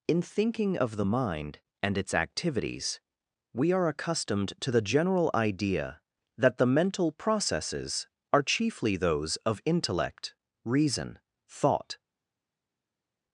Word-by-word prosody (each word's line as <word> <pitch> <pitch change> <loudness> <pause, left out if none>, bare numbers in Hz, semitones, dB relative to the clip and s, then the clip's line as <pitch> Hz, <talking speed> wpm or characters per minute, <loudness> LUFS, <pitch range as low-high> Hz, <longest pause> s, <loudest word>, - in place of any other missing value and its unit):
In 170 +3 +3
thinking 205 +1 -1
of 120 -4 -1
the 105 -1 0
mind 85 - -2 0.2
and 100 0 0
its 95 - -3
activities - - -1 0.5
we 175 - +2
are 185 -3 +3
accustomed 115 - -2
to - - -2
the 120 -3 +4
general 160 - +2
idea 100 -10 -1 0.4
that 130 - +4
the 130 - +5
mental 165 - +3
processes 215 +7 -1 0.3
are - - +7
chiefly 210 - +1
those 80 -3 0
of 110 -2 -1
intellect, 165 0 -1 0.3
reason, 120 - 0 0.3
thought. - - 0
130 Hz, 115 wpm, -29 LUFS, -, 0.5 s, are